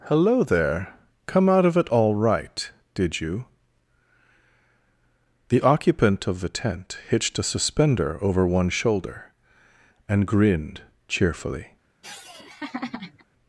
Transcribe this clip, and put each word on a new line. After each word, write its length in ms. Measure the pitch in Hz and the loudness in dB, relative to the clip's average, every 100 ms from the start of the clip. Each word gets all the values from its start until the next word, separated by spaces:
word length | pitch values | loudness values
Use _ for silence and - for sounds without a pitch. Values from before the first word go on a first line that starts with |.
"Hello, 380 | - 151 190 254 | 0 2 4 2
there! 520 | 165 87 76 80 98 - _ _ - | 2 2 2 -2 -6 -16 _ _ -2
Come 200 | 185 190 | 2 4
out 160 | 190 | 6
of 140 | 180 170 | 4 2
it 100 | - | 2
all 260 | 120 107 | 2 4
right, 560 | 104 113 90 - - - _ _ | 2 2 0 -2 -12 -14 _ _
did 260 | - 90 - | -2 -2 -2
you?" 240 | 80 98 127 _ _ _ _ _ _ _ _ _ _ _ _ _ _ _ _ _ _ _ _ | -6 -6 -10 _ _ _ _ _ _ _ _ _ _ _ _ _ _ _ _ _ _ _ _
The 120 | 123 | 2
occupant 640 | 127 151 - 165 110 98 | 4 2 0 2 2 2
of 140 | - 92 | -4 -6
the 80 | 90 | -8
tent 520 | - 117 87 92 - - | -6 -6 -6 -12 -16 -4
hitched 280 | 113 - - | -2 -2 -4
a 60 | |
suspender 760 | 98 - - - 151 113 76 82 | -4 -4 -4 0 2 2 -2 -2
over 240 | 98 92 90 | -2 2 2
one 220 | 90 90 | 2 0
shoulder 640 | - 120 104 - - - _ _ _ _ _ _ _ - | -2 -2 -2 -6 -16 -20 _ _ _ _ _ _ _ -2
and 180 | 101 | 0
grinned 580 | 98 104 104 85 76 - - _ _ | 2 2 2 2 -4 -14 -20 _ _
cheerfully. 640 | - 90 80 - - - _ _ _ - - - - - - 294 247 247 - 175 _ _ _ | -2 0 -2 -10 -10 -14 _ _ _ -20 -20 -20 -20 -20 -16 -14 -12 -12 -12 -16 _ _ _